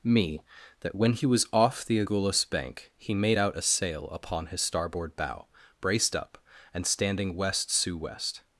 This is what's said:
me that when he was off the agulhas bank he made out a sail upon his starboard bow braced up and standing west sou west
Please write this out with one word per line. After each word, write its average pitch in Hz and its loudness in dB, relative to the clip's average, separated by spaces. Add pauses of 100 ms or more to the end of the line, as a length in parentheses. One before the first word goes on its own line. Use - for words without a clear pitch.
me 98 4 (400)
that - -4
when 113 4
he 117 -2
was 123 4
off 113 4
the 110 2
agulhas 98 0
bank - -6
he - -4
made 104 2
out 101 0
a 92 -4
sail 82 0
upon 82 -6
his - -6
starboard 85 -4
bow 69 -6 (360)
braced 101 0
up - -6 (360)
and 92 -4
standing 98 0
west 95 -2
sou 87 -2
west - -8 (180)